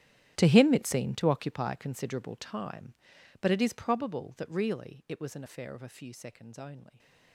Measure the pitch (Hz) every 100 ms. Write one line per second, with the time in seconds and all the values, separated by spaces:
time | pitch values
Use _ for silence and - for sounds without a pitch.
0 | _ _ _ - 170 185 294 269 - 131
1 | 131 135 165 139 147 - 127 131 139 127
2 | 123 131 - - - 214 202 - - -
3 | _ - - - 190 190 240 - - 233
4 | 269 147 - - - 165 220 143 117 139
5 | - 156 147 143 131 - 127 135 127 -
6 | 127 117 120 _ 113 113 139 139 - 127
7 | _ _ _